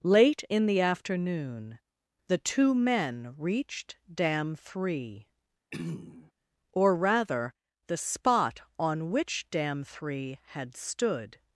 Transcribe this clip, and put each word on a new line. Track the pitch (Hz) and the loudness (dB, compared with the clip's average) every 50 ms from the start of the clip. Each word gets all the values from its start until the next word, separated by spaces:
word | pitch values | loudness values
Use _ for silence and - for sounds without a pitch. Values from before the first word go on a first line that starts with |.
| - | 4
Late | 175 196 214 233 285 302 - - - | 6 8 8 8 8 6 0 -4 -2
in | 202 214 220 | 0 2 2
the | 214 202 185 | 4 4 4
afternoon | 180 180 180 - _ - 190 175 175 180 180 160 147 131 120 113 110 110 113 - _ _ _ _ _ _ _ _ _ - | 4 4 2 0 _ -4 -2 -2 -2 -2 -2 -4 -4 -6 -8 -10 -12 -12 -14 -18 _ _ _ _ _ _ _ _ _ 0
the | 180 170 | 0 2
two | _ - - 269 277 269 | _ -2 2 4 4 4
men | 262 247 240 254 247 220 165 131 120 120 120 120 127 | 6 4 4 2 2 2 0 -2 -4 -8 -10 -12 -10
reached | 151 147 175 202 247 285 - - - - - - _ _ - | -4 -2 -2 -2 -2 -4 -6 -10 -14 -12 -14 -20 _ _ -14
Dam | 165 - 175 160 156 151 151 156 156 | -2 0 0 2 2 0 -2 -2 -6
Three, | - - - - 190 185 185 170 139 123 113 101 101 107 _ _ _ _ _ _ _ _ _ - - 82 85 78 - - - 80 - - - _ _ _ _ _ _ _ _ | -8 -12 -10 -6 -4 -2 -2 -2 -4 -6 -8 -12 -16 -18 _ _ _ _ _ _ _ _ _ -10 -8 -8 -8 -8 -10 -12 -16 -20 -20 -20 -20 _ _ _ _ _ _ _ _
or | _ 185 190 196 185 | _ 4 4 4 4
rather | 165 180 196 214 233 226 - 135 120 120 127 _ _ _ _ _ _ _ | 4 2 2 2 2 2 0 -2 -2 -2 -4 _ _ _ _ _ _ _
the | - 170 | -6 -6
spot | 156 - - - - _ 254 247 220 160 117 - - - _ _ - | -6 -4 -8 -8 0 _ 2 4 4 2 0 -4 -8 -20 _ _ -2
on | 160 160 156 160 160 165 | -2 0 0 -2 -4 -2
which | 190 277 330 - - - - _ | -2 -2 -2 -2 -6 -8 -8 _
Dam | - 160 147 147 143 143 139 | -4 -2 -2 -2 -4 -6 -8
Three | - - - 160 151 139 135 135 131 135 - _ - | -10 -12 -10 -8 -6 -6 -6 -8 -8 -12 -14 _ -14
had | - 151 131 123 - | -10 -10 -10 -10 -12
stood. | - - - - - 247 226 175 123 107 107 - - _ _ _ | -14 -12 -12 -4 -2 -2 -2 0 -4 -6 -12 -16 -20 _ _ _